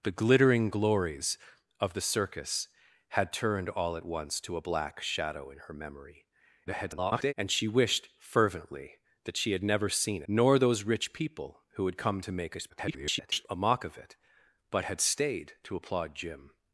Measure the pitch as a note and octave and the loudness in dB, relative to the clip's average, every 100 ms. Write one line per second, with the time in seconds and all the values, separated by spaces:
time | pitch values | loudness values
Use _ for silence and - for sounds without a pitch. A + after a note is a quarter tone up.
0 | - F2+ A2 C3 C3+ A#2 A2 G#2 G#2+ G#2 | -4 0 6 8 8 6 2 2 4 4
1 | F2 C#2+ - - - _ _ _ G2 F#2+ | 2 -2 -4 -6 -12 _ _ _ -2 -2
2 | - A2 G2 - C2+ - - _ _ _ | -2 0 -2 -4 -6 -6 -8 _ _ _
3 | _ - G2 - A2 G2+ F2+ - E2+ E2 | _ -2 -2 -2 0 0 -2 -2 -2 -2
4 | E2+ E2 D2 - - E2+ F2 D#2+ D2+ - | -4 -6 -4 -8 -6 -6 -2 -2 -2 -6
5 | - - D#2 D2+ C#2 C#2 - D2+ D2+ C#2+ | -6 -4 -4 -6 -12 -16 -14 -12 -12 -12
6 | C#2+ D2+ _ _ _ _ - - G2 E2+ | -18 -20 _ _ _ _ -10 -6 -6 -2
7 | F#2 A#2+ C#3 C#3 G2 - A2 A#2 A#2 - | -2 0 -2 -4 -4 -2 2 2 2 0
8 | - _ - - G#2+ F2+ - C#2 C#2 - | -4 _ 0 4 4 2 -12 -12 -14 -20
9 | _ _ - - A2 F#2+ G2+ G#2 G2+ - | _ _ -6 -2 0 0 2 2 2 0
10 | - G#2 - G#2+ B2 C3+ B2+ A2+ G2+ A2 | -2 -4 0 4 6 8 6 4 0 0
11 | - - D#3 - C#2 - _ - F#2 F2 | -2 -4 -6 -6 -12 -14 _ -2 -2 0
12 | A2+ G2 F#2 F2+ E2 - - - G2+ - | -2 -2 -4 -6 -6 -8 -12 -8 -6 -4
13 | - - - - - F2+ G#2 A#2+ E2 - | -4 -4 -4 -6 -6 0 2 2 -2 -12
14 | - - _ _ _ _ _ G2+ F2+ F#2 | -20 -20 _ _ _ _ _ -2 -2 -2
15 | - - D3 G2+ D2+ - - F#2 - F2+ | 0 0 -2 -2 -8 -18 -8 -8 -2 -2
16 | D#2+ D2 E2+ C#2+ C#2 _ _ | -2 -6 -10 -10 -16 _ _